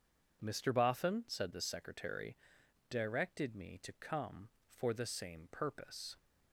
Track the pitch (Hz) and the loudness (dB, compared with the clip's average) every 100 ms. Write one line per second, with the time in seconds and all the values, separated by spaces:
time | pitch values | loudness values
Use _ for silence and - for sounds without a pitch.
0 | _ _ _ _ 107 - - 123 120 127 | _ _ _ _ -4 0 4 8 8 6
1 | 175 220 233 - 95 87 - 87 - - | 2 2 -2 -2 -2 0 -2 -4 -8 -6
2 | - 50 53 - - - - _ _ 120 | -4 -4 -6 -10 -20 -20 -20 _ _ 0
3 | 110 120 185 - 135 107 87 87 - - | 2 2 0 0 -2 -2 -10 -10 -12 -12
4 | - 156 113 87 104 _ _ - 123 110 | -2 -2 -2 -8 -14 _ _ 0 2 2
5 | 120 - 92 82 82 - 151 - - - | 0 -2 -6 -8 -12 -2 -2 -2 -12 -8
6 | - - _ _ _ | -8 -10 _ _ _